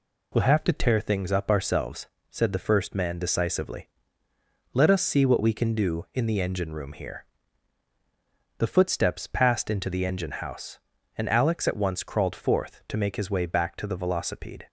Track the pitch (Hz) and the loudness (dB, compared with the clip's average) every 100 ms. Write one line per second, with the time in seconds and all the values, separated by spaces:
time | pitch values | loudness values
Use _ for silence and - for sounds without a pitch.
0 | _ _ _ 120 104 151 - - - 110 | _ _ _ 0 4 2 2 2 4 2
1 | - 98 90 98 - 101 - 85 62 - | 2 -2 0 0 2 0 2 -2 -2 -8
2 | - _ _ - 113 98 - 104 - 98 | -16 _ _ -2 0 0 2 2 2 -2
3 | 87 87 87 - 87 - 78 - - _ | -2 -2 -2 0 0 -2 -6 -8 -12 _
4 | _ _ _ _ _ _ _ 123 160 196 | _ _ _ _ _ _ _ 2 4 4
5 | - 143 135 127 110 110 113 110 95 82 | 2 2 4 4 2 2 0 2 0 -2
6 | - - 117 104 90 90 80 78 69 - | -4 -4 0 0 0 -2 -4 -6 -8 -10
7 | 69 - _ _ _ _ _ _ _ _ | -10 -12 _ _ _ _ _ _ _ _
8 | _ _ _ _ _ _ 113 - 185 - | _ _ _ _ _ _ 2 4 2 2
9 | 90 - - - 127 117 - 104 95 92 | 0 0 -8 2 2 2 -2 -4 -2 -2
10 | 90 92 78 - 73 - - - _ _ | -2 -2 -6 -6 -8 -10 -14 -18 _ _
11 | _ - 110 117 143 170 - 104 98 90 | _ -6 0 2 2 0 -4 0 -2 -2
12 | - 110 92 - - 92 - - - 110 | -4 0 0 0 0 0 0 -14 -6 -2
13 | 101 - 98 98 87 87 87 - 101 92 | -2 -2 -2 -2 0 0 -2 -4 -6 -2
14 | 90 87 - - - - - | 0 -2 -4 -8 -10 -12 -16